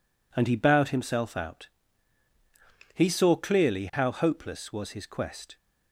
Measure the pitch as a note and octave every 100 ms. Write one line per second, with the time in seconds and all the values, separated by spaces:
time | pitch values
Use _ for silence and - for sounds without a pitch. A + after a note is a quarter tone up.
0 | _ _ _ - A#2 A#2 D3 D3 C#3 C3
1 | A#2+ A#2+ A2+ F#2 D#2+ - - _ _ _
2 | _ _ _ _ _ _ _ _ - -
3 | F3 - F3+ D#3+ - G3 D3 F#2+ G2 -
4 | B2+ - E3 - - E2 - G#2 G2+ G#2
5 | - - F2+ - - - _ _ _